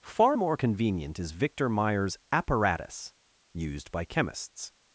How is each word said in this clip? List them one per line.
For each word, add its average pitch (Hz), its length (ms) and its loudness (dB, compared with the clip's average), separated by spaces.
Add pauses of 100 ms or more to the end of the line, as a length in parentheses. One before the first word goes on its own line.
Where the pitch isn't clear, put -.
Far 254 340 4
more 175 240 2
convenient 98 640 0
is 85 140 -4
Victor 127 380 -2
Meyer's 104 480 0 (120)
apparatus, 110 840 0 (400)
used 76 380 -4
by 85 120 -4
chemists. - 720 -6 (200)